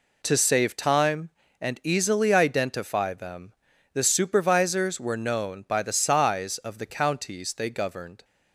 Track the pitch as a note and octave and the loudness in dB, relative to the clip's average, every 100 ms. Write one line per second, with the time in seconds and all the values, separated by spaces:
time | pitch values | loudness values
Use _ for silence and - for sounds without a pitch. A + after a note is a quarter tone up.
0 | _ _ - C#3+ - C3 B2 - C#3+ C#3+ | _ _ 0 2 4 4 2 0 2 4
1 | D3+ D3+ E3 _ _ _ B2+ B2 D#3 F3+ | 4 0 -8 _ _ _ -6 -4 -2 0
2 | F#3 G#3+ G#3+ F#3+ D#3+ C3+ C3 B2 G#2 G#2+ | 2 2 4 4 4 2 -2 -4 -4 -2
3 | G2 F#2 F2+ F2 F#2 _ _ _ _ C3+ | -2 -4 -10 -12 -16 _ _ _ _ 0
4 | C3 - F#3+ G#3 F3+ F3+ F#3 F#3 F#3 - | 2 2 2 2 4 2 2 0 -2 -4
5 | A#2+ A2+ A2+ A#2 G2+ F#2+ - G#2+ G#2+ - | -4 -4 -2 -2 -4 -8 -2 -2 0 -2
6 | - D3 C3+ F#2+ F#2+ - A#2 G#2+ A2 - | 2 2 2 0 -6 -8 -10 -10 -12 -2
7 | D3 C#3+ - F#2 F#2 - A#2 A#2 G2 F2+ | -2 -2 -8 -8 -8 -4 -6 -4 -6 -6
8 | F2 G2 _ _ _ | -14 -18 _ _ _